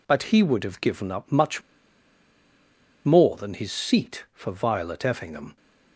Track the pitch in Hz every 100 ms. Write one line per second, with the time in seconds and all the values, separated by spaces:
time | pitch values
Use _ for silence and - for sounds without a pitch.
0 | - 143 - 214 185 113 98 92 120 95
1 | 95 92 - 139 151 - _ _ _ _
2 | _ _ _ _ _ _ _ _ _ _
3 | 143 170 135 - 101 95 101 - - 226
4 | - - - _ - 95 117 101 85 82
5 | 127 117 82 80 123 _ _ _ _